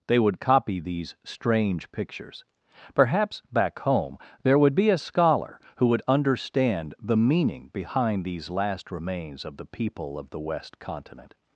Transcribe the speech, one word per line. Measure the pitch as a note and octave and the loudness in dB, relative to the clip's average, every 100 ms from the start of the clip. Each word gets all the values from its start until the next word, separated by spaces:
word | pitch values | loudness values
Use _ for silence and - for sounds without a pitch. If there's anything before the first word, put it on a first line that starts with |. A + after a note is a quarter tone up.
| - | 2
They | A#2+ | 4
would | G#2+ F#2 | 4 2
copy | - C3+ - F#2 | 2 2 2 -6
these | E2 F2 E2 - | -4 -6 -6 -12
strange | - - A#2+ A2 G#2 F2 - | -18 -6 0 2 2 -2 -6
pictures. | - G2 - G#2+ - _ _ _ - - | -10 -10 -10 -16 -18 _ _ _ -20 -4
Perhaps | - B2+ F3+ G#3+ - _ | 2 2 2 -2 -6 _
back | A#2+ F#2 - | -2 -2 -2
home | C#3 B2+ C#2+ C#2+ - - | 0 0 -2 -10 -20 -2
there | C3 C#3+ | 2 6
would | C#3+ | 6
be | C#3 G#3+ | 4 2
a | F3+ | 0
scholar | - - E3+ C3 C2+ - - | -2 2 2 2 -2 -14 -20
who | - B2 | 0 2
would | A#2 - | 4 2
understand | C#3 C#3 B2+ - C3+ B2+ F2+ D#2 - | 2 4 0 0 0 0 0 -4 -10
the | G#2+ A2 | 0 2
meaning | A#2 E3 C#3+ C2 B1+ | 4 4 2 -2 -10
behind | - F2+ C3 A#2 G2+ | -10 -4 -2 0 -2
these | F2+ F2 D#2+ | -4 -6 -6
last | F2+ G2+ F#2+ - | -4 -2 -4 -8
remains | F2 E2+ F2+ D#2+ C#2 | -8 -6 -6 -8 -10
of | - C#2+ | -12 -12
the | |
people | D#2+ - A2+ - D2 D2 | -14 -6 -6 -4 -8 -8
of | C#2 | -10
the | D#2 | -8
west | D#2 D#2 - _ | -6 -8 -10 _
continent. | - D2+ - B1+ - _ _ | -10 -10 -12 -20 -20 _ _